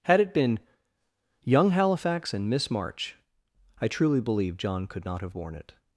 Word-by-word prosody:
Had 180 +2 +6
it 205 -2 +3
been 125 -8 +2 0.8
"young 140 +11 +5
Halifax 180 -3 +1
and 100 +1 -3
Miss 135 +3 0
March," - - -5 0.6
I - - 0
truly 150 -5 +2
believe 100 -6 -2
John 95 -1 -4
could 95 -4 -10
not 90 0 -6
have 95 -1 -10
borne 85 -3 -9
it. 75 - -17
120 Hz, 170 wpm, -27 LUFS, -, 0.8 s, Had